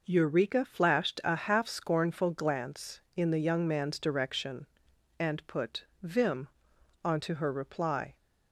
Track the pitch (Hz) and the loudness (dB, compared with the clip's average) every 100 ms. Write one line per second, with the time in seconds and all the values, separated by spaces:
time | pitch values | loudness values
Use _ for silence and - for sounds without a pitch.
0 | - 175 156 165 202 254 269 - 175 147 | 2 2 6 4 4 2 -2 2 4 4
1 | 151 - - 165 - 208 226 - - 165 | 2 -4 -2 -2 2 2 2 -8 -2 2
2 | 170 - 180 160 151 135 127 - - - | 0 0 -2 0 0 0 -4 -10 -14 -16
3 | _ - 170 160 160 170 170 151 143 - | _ -2 0 2 2 0 0 0 -2 -2
4 | 160 139 131 - 139 127 139 _ _ _ | -2 -2 -2 -4 -8 -10 -14 _ _ _
5 | _ _ 165 151 - 156 120 - - _ | _ _ -4 -4 -6 -6 -4 -8 -16 _
6 | 175 202 233 131 139 _ _ _ _ _ | -4 0 0 -2 -8 _ _ _ _ _
7 | 175 156 - 156 151 135 135 - 165 139 | -2 -2 -2 -2 -2 -2 -6 -4 -2 -2
8 | 131 - _ _ _ | -4 -14 _ _ _